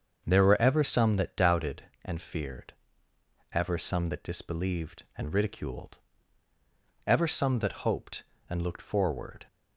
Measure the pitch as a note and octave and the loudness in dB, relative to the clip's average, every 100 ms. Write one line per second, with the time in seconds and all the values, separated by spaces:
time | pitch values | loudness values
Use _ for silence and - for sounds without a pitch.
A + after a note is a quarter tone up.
0 | _ _ - F#2+ G2 G#2 B2+ D3 C#3+ - | _ _ 2 4 6 6 4 2 2 2
1 | A2+ G2+ F2+ - F2+ F2 D2+ - - _ | 2 2 -2 2 2 4 -2 -8 -16 _
2 | - E2+ - D#2+ C#2+ B1+ - _ _ _ | -8 -8 -6 -6 -6 -8 -14 _ _ _
3 | _ _ _ _ _ E2+ F2 F2 - F2+ | _ _ _ _ _ -2 0 0 2 2
4 | E2+ D2+ - - - E2 F#2 F2 D#2 - | 0 -2 -4 -6 -4 -2 -2 -2 -6 -12
5 | - - D2+ G2 G#2 - C#2+ B1 C2+ - | -16 -8 -2 0 0 -4 -6 -6 -12 -20
6 | _ _ _ _ _ _ _ _ _ _ | _ _ _ _ _ _ _ _ _ _
7 | - B2 E3 - C3+ B2 G2 - A#2 F#2 | 0 0 2 2 2 0 -2 -2 -2 -2
8 | - - _ _ _ F2 F2 - - G#2 | -6 -14 _ _ _ -2 -2 -6 -4 0
9 | F#2 C2 G#1+ - - _ _ | 0 -2 -10 -14 -20 _ _